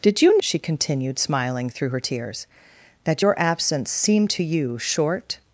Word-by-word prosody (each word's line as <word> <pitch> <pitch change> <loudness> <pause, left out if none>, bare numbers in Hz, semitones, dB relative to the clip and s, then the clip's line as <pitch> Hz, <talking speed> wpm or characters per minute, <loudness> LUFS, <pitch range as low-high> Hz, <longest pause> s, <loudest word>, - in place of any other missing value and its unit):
Did 205 +3 +3
you," 375 +6 +8
she 175 - 0
continued, 135 -5 -3
smiling 125 -3 -1
through 135 +3 -5
her 130 0 -3
tears, 125 -2 -6 0.6
"that 160 +3 -1
your 200 +1 +3
absence 165 -5 0
seemed 210 0 +3
to 180 - -1
you 150 -8 -2
short?" 160 +8 -2
155 Hz, 165 wpm, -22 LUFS, 130-185 Hz, 0.6 s, you